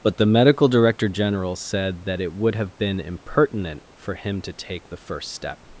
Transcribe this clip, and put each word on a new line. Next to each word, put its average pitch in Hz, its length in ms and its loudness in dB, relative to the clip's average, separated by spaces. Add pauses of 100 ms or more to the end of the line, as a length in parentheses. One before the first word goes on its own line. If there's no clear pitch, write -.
But 104 140 0
the 107 80 4
Medical 127 420 6
Director 117 420 4
General 95 460 -2
said 95 500 -4
that 92 140 -4
it 87 140 -4
would 107 220 0
have 104 220 -6
been 98 220 -2
impertinent 87 840 -2 (100)
for - 200 -10
him 98 260 -6
to 92 120 -12
take - 360 -12
the 87 80 -12
first - 360 -10
step. 71 320 -12 (140)